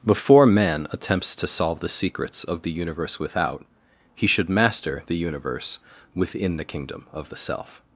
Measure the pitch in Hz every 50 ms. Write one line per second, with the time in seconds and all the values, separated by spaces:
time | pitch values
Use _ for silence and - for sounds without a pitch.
0 | - 110 101 - - - 139 143 139 120 98 104 104 87 78 78 76 - - -
1 | - - 95 92 - - - - - - - - 87 82 82 78 82 85 - -
2 | - 90 - - - - - - - - 87 85 - 85 80 82 87 82 76 82
3 | 80 - - - 78 76 - - 85 67 67 - - _ _ _ _ _ _ _
4 | _ _ _ - - 101 - - 87 90 95 104 113 117 - - - 80 69 -
5 | - - 87 82 85 85 76 71 69 67 62 - - - - - _ - - -
6 | - _ _ 87 90 - - - 98 92 85 78 73 - - 76 69 67 - -
7 | - - - 78 76 - - - - - - - - - - - _ _ _